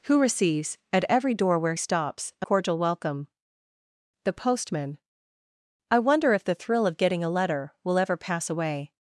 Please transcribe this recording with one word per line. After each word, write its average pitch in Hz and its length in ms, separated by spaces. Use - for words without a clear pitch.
Who 285 140
receives, 170 600
at 185 160
every 254 280
door 185 240
where 165 160
stops, - 680
a 190 60
cordial 185 340
welcome? 160 500
The 196 80
Postman. 156 680
I 233 80
wonder 285 320
if 202 140
the 180 80
thrill 233 320
of 170 100
getting 180 260
a 165 80
letter 170 440
will 185 140
ever 185 180
pass 170 320
away. 156 440